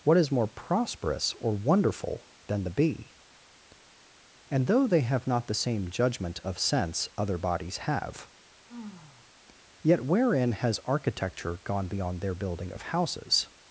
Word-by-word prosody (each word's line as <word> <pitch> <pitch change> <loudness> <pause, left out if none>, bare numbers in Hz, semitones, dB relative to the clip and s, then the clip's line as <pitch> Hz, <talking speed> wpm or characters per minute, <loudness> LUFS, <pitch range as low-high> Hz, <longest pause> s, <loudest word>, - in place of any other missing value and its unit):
What 160 +4 +7
is 160 -5 +4
more 120 -5 +2
prosperous 110 - -1
or 115 - 0
wonderful 145 - +1 0.2
than 105 -1 -2
the 90 - -4
bee? 145 - 0 1.3
And 130 -2 +1
though 260 +6 +5
they 170 -8 +5
have 130 0 -1
not 120 -2 0
the - - -2
same 110 -4 -1
judgment 95 -4 -1
of 95 -1 -6
sense 85 -2 +1
other 100 -4 -1
bodies 90 +1 -3
have, - - -4 1.5
yet 170 +2 +5
wherein 165 - +3
has 110 +1 0
architecture 85 +2 -3
gone 100 -2 -3
beyond 90 -2 -5
their 95 -2 -2
building 90 -1 -6
of - - -11
houses? 170 -1 +2
110 Hz, 140 wpm, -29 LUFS, 90-140 Hz, 1.5 s, What